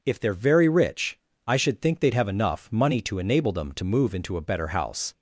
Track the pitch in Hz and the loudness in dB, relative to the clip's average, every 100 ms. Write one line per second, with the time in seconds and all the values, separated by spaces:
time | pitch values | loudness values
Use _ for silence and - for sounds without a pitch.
0 | - 117 110 92 127 160 165 165 104 - | -2 -2 -2 0 4 6 6 4 2 0
1 | - - _ _ - 131 - 107 160 165 | -8 -8 _ _ -2 0 0 0 -2 2
2 | 139 117 101 98 104 76 - 110 139 123 | 0 2 0 0 0 -2 -4 0 2 0
3 | - 95 92 147 131 90 73 71 92 120 | -2 -4 0 2 0 -4 -6 -6 0 2
4 | 123 92 87 87 76 92 80 90 62 - | 0 -2 -6 -6 -4 -4 -2 -4 -4 -8
5 | - _ | -12 _